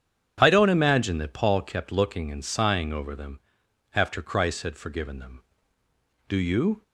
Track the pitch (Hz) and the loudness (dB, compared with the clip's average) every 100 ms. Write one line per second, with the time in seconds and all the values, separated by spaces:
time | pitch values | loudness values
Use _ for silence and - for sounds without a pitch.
0 | _ _ _ - 147 190 202 175 147 135 | _ _ _ 4 6 6 6 4 4 2
1 | 95 82 76 - 110 98 - 90 - 90 | 2 -2 -4 0 2 2 0 -8 -2 0
2 | 101 90 78 71 - - 107 95 78 76 | 0 -2 -8 -8 -8 -2 0 0 -2 -6
3 | 71 71 71 69 _ _ _ _ _ 107 | -8 -12 -14 -16 _ _ _ _ _ -2
4 | 92 - - 104 87 - 85 78 80 76 | 0 -4 -4 -2 -2 -2 -10 -10 -10 -8
5 | 71 67 64 64 _ _ _ _ _ _ | -8 -12 -14 -20 _ _ _ _ _ _
6 | _ _ _ 98 87 98 180 214 _ | _ _ _ -2 0 0 -2 -4 _